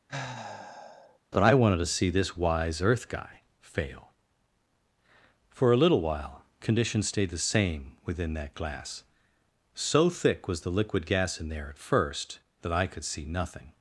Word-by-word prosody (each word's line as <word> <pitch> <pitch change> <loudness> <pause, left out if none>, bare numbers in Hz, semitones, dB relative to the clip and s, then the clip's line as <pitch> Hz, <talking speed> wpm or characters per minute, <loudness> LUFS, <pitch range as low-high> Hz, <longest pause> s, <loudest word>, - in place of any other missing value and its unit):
But 95 - +3
I 115 +5 +9
wanted 110 -8 +6
to 85 +1 -1
see 95 - +2
this 95 0 0
wise 80 -1 0
earth 115 +6 +2
guy - - -10 0.2
fail. - - -8 1.4
"For 125 -2 +3
a 120 - +6
little 170 0 +7
while 75 -3 -5 0.2
conditions 110 -2 +1
stayed 100 -2 0
the 85 -2 -2
same 85 -11 0
within 90 -3 -4
that 75 -2 -8
glass. 75 -6 -8 0.7
So 160 +4 +4
thick 175 - 0
was 90 -4 -3
the 90 +2 -4
liquid 105 -2 -1
gas 95 -3 0
in 80 - -8
there 75 -2 -8
at 75 - -18
first - - -1 0.2
that - - -3
I - - +2
could - - -10
see 80 - -5
nothing. 85 +3 -7
90 Hz, 155 wpm, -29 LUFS, 80-105 Hz, 1.4 s, I